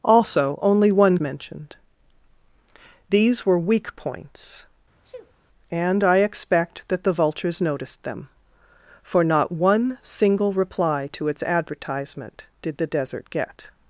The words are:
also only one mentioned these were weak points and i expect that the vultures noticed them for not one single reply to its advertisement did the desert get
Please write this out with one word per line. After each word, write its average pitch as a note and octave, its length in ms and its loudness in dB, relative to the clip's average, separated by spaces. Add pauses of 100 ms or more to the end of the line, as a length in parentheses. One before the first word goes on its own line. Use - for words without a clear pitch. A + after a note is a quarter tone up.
also D#3+ 580 4
only G#3 300 4
one F#3+ 280 6
mentioned D3 560 -10 (1300)
these A3 340 2
were F3+ 140 2
weak G#3+ 380 -2
points - 680 -14 (1040)
and F3+ 320 0
i F3+ 140 4
expect F#3 720 -2
that F#3 160 -4
the F#3+ 80 2
vultures E3 480 -2
noticed C#3+ 440 -6
them C3 240 -10 (760)
for F3 220 2
not D#3+ 280 2
one G#3+ 500 0
single G3+ 500 0
reply E3 600 -2
to D3+ 160 -6
its D3 140 -4
advertisement C#3 1040 -6 (160)
did D#3 160 -6
the E3 80 -2
desert C3+ 440 -6
get - 360 -6 (240)